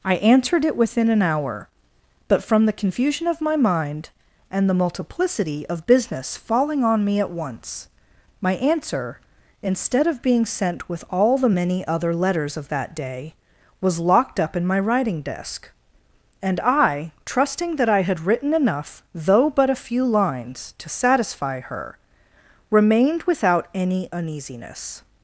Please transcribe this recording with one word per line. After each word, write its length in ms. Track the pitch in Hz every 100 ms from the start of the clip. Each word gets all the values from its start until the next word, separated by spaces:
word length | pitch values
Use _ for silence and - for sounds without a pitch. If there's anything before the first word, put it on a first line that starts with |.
I 120 | 190
answered 500 | 185 214 262 - 339
it 100 | 302
within 340 | - 226 - 226
an 120 | 220
hour; 480 | 180 156 139 104 - _ _ _ _ _ _
but 160 | 196
from 220 | - 214
the 80 | 220
confusion 540 | - 196 - 277 285 339
of 120 | 330
my 160 | 311
mind, 540 | 302 226 170 147 151 - _ _ _ _
and 180 | 196 196
the 120 | 180
multiplicity 840 | 180 - 160 - 359 - 165 147 -
of 180 | 170
business 500 | - 254 - 135 -
falling 480 | - - 233 294 302
on 220 | 233 220
me 140 | 202 202
at 100 | 202
once, 580 | 170 147 113 - - - _ _ _ _ _
my 120 | 185
answer, 680 | 190 269 320 - 143 120 - _ _ _ _
instead 460 | 202 185 - 247 320
of 160 | 262
being 200 | 262 240
sent 460 | 226 - 185 175 -
with 160 | 170 -
all 260 | 185 214 262
the 140 | 254
many 360 | 180 175 185 -
other 300 | 160 170 170
letters 400 | 185 175 143 156
of 140 | 139
that 260 | 143 123 156
day, 380 | 131 127 151 _ _ _ _ _
was 180 | 185 170
locked 400 | 170 180 262 -
up 160 | 156 175
in 100 | 180
my 140 | 190
writing 400 | 202 247 233 165
desk; 500 | 139 95 - - - _ _ _ _ _ _ _
and 200 | 190 180
I, 500 | 220 285 214 143 160 _ -
trusting 500 | - 285 - 339 302
that 140 | 226
I 140 | 202
had 180 | 180 170
written 320 | 165 233 285
enough, 500 | 320 254 143 147 - _
though 360 | 170 156 208 294
but 200 | 277 269
a 60 | 262
few 300 | - 240 254
lines, 680 | 214 185 127 117 127 - -
to 100 | -
satisfy 720 | - 247 262 220 - 139 131
her, 380 | - 107 60 - _ _ _ _ _ _ _
remained 540 | 214 214 220 269 330
without 440 | - 330 190 175 -
any 340 | 190 185 185 185
uneasiness. 880 | 175 165 151 135 120 - - - - _ _